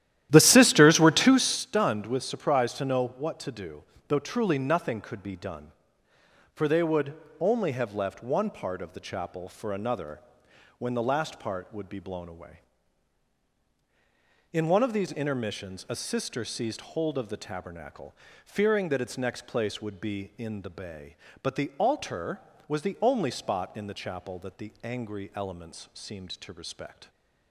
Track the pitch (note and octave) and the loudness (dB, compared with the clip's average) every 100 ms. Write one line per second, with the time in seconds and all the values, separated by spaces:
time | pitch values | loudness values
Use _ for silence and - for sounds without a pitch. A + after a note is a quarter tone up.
0 | _ _ _ D3+ - E3 D#3 - D3+ E3 | _ _ _ 10 12 10 10 10 10 10
1 | D#3+ - B3+ C4 - - - G#3 F#3+ G#2+ | 6 8 6 6 2 -2 -2 0 0 -2
2 | G2+ B2+ - C3 - C#3 A#2+ - C3+ C3 | -2 -4 -4 -6 0 2 2 -2 -2 0
3 | B2 B2 D#3 D#3 - A2 F2+ D2 - - | -2 -4 -8 -6 -10 -10 -12 -14 -20 -20
4 | _ C#3+ - A#3+ G#3+ C#3+ C3+ E3+ - A2 | _ -2 -2 -2 0 0 2 0 0 -6
5 | - G#2 G2+ F#2 G2+ D#2 D2+ _ _ _ | -8 -10 -10 -8 -8 -10 -14 _ _ _
6 | _ _ _ _ _ - D3+ E3 E3 D#3 | _ _ _ _ _ -4 2 2 4 0
7 | C#3+ D3 - - F3+ A#3+ F3+ B2 A2+ G#2 | -2 -10 -20 -2 0 2 0 -2 -4 -2
8 | G2 - A#2+ D#3+ G#3 - F#2+ F#2 F2 - | -4 -4 -4 -2 -2 -4 -6 -6 -10 -12
9 | - F#2+ F2 F#2 F#2 - A2 G2 A2+ A2+ | -10 -8 -8 -10 -14 -10 -6 -4 -2 -4
10 | D2+ D2+ - _ _ - - _ B2 A#2+ | -6 -12 -18 _ _ -20 -20 _ -4 -2
11 | A#2 D3 D#3 - A2+ F#2 F#2 G#2 F#2 G2 | 0 0 -2 -6 -6 -6 -8 -12 -10 -10
12 | F#2+ F2+ E2+ E2 D#2+ E2+ _ _ _ _ | -8 -10 -10 -16 -20 -20 _ _ _ _
13 | _ _ _ _ _ _ _ _ _ _ | _ _ _ _ _ _ _ _ _ _
14 | _ _ _ _ _ E3 D#3+ F#3+ B3+ G#3+ | _ _ _ _ _ -2 4 4 4 0
15 | F#3 D#3 C#3+ C3 G#2+ - G2 F#2 - A#2+ | -2 -2 -2 -2 -4 -6 -10 -12 -10 -8
16 | - A#3 - B2+ G#2+ - A2+ G#2+ - - | -4 -4 -4 -6 -6 -4 -6 -6 -8 -4
17 | D#3+ C#3 G#2 G2+ - F#2 F2+ E2+ D2 - | -2 -4 -6 -10 -8 -10 -10 -14 -14 -16
18 | D2 _ - - - - G#3 G#3+ F3+ C3+ | -18 _ -20 -20 -8 0 2 2 2 0
19 | B2 - B2+ - - B2 G#2+ - G#2+ G2 | -2 -2 -4 -4 -4 0 0 -2 -8 -6
20 | G#2+ G2+ G2 - A2+ G#2 F#2 F2 F2+ D#2 | -4 -4 -8 -10 -8 -8 -10 -12 -12 -12
21 | C#2+ - - - C3+ C#3 C#3+ - A3 D4 | -16 -20 -20 -6 -4 -2 -4 0 0 0
22 | - G2+ F2 F#3+ - - - D3 G3 F#3+ | -6 -6 -6 -8 -14 -20 -6 -4 -4 0
23 | A3+ C4 C#3+ - - G2 F#2+ A2 G#2 F#2+ | 2 2 -2 -4 -2 -2 -2 -8 -10 -8
24 | G#2+ F#2 F#2+ F#2 F#2+ - G#2+ - A#2 B2 | -8 -8 -10 -10 -12 -12 -14 -12 -8 -8
25 | A2 G#2 G2 G#2 G2 F2 E2 - - - | -8 -8 -8 -6 -8 -8 -14 -16 -18 -18
26 | - G2+ F#2 - - E2+ D#2+ - D#2+ - | -14 -12 -12 -14 -14 -14 -14 -12 -14 -16
27 | - _ _ _ _ | -20 _ _ _ _